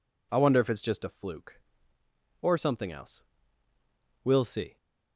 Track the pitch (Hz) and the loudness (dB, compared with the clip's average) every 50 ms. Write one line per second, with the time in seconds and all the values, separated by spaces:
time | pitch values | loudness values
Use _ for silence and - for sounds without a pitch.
0 | _ _ _ _ _ _ 117 127 139 143 135 127 110 123 113 104 - 113 104 - | _ _ _ _ _ _ 2 4 4 6 6 4 4 2 -2 -2 -2 -4 -4 -4
1 | - 92 _ _ - 95 82 76 _ - - _ _ _ _ _ _ _ _ _ | -6 -12 _ _ -10 -10 -10 -10 _ -20 -20 _ _ _ _ _ _ _ _ _
2 | _ _ _ _ _ _ _ _ - 175 175 156 - 156 123 - 110 92 80 69 | _ _ _ _ _ _ _ _ 0 0 0 2 0 -2 -2 -2 -6 -8 -8 -12
3 | 65 - - - _ _ _ _ _ _ _ _ _ _ _ _ _ _ _ _ | -14 -18 -20 -20 _ _ _ _ _ _ _ _ _ _ _ _ _ _ _ _
4 | _ _ _ _ _ 127 135 135 123 - - 110 87 - _ _ _ _ _ _ | _ _ _ _ _ 2 2 2 2 0 -4 -8 -8 -8 _ _ _ _ _ _
5 | _ _ _ | _ _ _